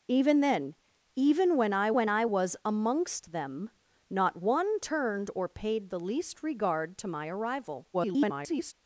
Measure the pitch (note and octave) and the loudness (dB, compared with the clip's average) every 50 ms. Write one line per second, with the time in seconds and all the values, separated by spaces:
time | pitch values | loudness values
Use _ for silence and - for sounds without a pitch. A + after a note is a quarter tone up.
0 | _ - B3 C4 C4 D4 D4 C#4+ C#4+ C#4+ A#3+ D#3+ C#3 C3+ E3 _ _ _ _ _ | _ 2 2 4 4 6 6 6 4 4 2 0 -2 -6 -10 _ _ _ _ _
1 | _ _ _ B3+ C4+ C#4+ D4+ D#4+ F#4+ F4+ E4+ C4 A3+ G#3 G3+ G3 G3+ A3 A3 B3 | _ _ _ 2 4 4 4 6 4 4 4 4 4 2 2 2 2 4 4 2
2 | A3+ G#3+ G#3 G#3+ A#3 A#3 G#3 F#3+ F#3 F#3 - - _ G#3+ G#3+ G#3+ G#3+ A3+ C4 D#4 | 2 4 2 2 2 2 2 2 0 0 -2 -4 _ -2 -2 0 0 0 0 0
3 | F4+ - - - - E3 D#3+ E3 C#3+ C3+ C3+ C#3+ G3 A3 _ _ _ _ _ _ | 0 -2 -4 -8 -8 -6 -6 -6 -6 -6 -6 -8 -10 -10 _ _ _ _ _ _
4 | _ _ F#3+ F#3+ F#3+ F3+ - E3+ F3 G#3 B3+ D#4+ F#4 G#4 A4 G4+ - - D4+ D#4 | _ _ 0 0 0 0 0 0 0 0 2 2 2 0 -2 -2 -2 -2 -2 -2
5 | C4+ A3+ G3+ G3+ G3+ G3 - F#3+ F#3 F3 _ - G#3 G#3+ A3 A3 G3+ F3+ F#3+ F3 | 0 -2 -2 -4 -6 -6 -4 -6 -6 -6 _ -6 -4 -2 -2 -4 -4 -6 -8 -6
6 | E3+ F#3 A#3+ D4+ F4+ - - - - D#4 D4 G#3 G#3+ F#3 D#3+ D#3+ D#3+ E3 F#3 - | -4 -4 -4 -4 -4 -6 -10 -8 -6 -8 -4 -2 0 0 0 0 -2 -6 -8 -10
7 | - F#3+ D#3+ D3+ D3+ D#3 F3+ G3+ A3 A#3 B3+ C#4 A#3+ - D3 B2 - _ - F3+ | -8 -6 -6 -6 -6 -6 -6 -6 -4 -4 -6 -6 -8 -10 -10 -12 -12 _ -2 -2
8 | E3+ G#3 F3 C#4 C#4+ G3+ D3 C#3 C#3+ - E3 C4+ - - - _ _ | 0 0 2 2 2 2 0 -2 -4 -4 -4 -4 -4 -8 -14 _ _